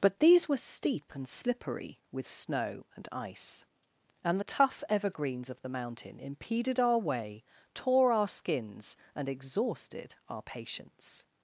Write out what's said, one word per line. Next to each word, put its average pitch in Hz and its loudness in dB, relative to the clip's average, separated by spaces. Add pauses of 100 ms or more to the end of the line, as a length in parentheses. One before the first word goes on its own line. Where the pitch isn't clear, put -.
But - 4
these 339 8
were 294 2
steep - -2
and 135 -6
slippery - -4 (120)
with 131 -4
snow 107 -4 (100)
and - -12
ice; - -6 (580)
and 175 2
the 202 -2
tough - 2
evergreens 147 0
of 127 -10
the 135 -8
mountain 120 -6
impeded 226 -2
our 240 4
way, 117 -2 (300)
tore 254 4
our 214 4
skins, 110 -2 (180)
and 139 -2
exhausted 135 -2 (120)
our 110 -6
patience. - -10 (160)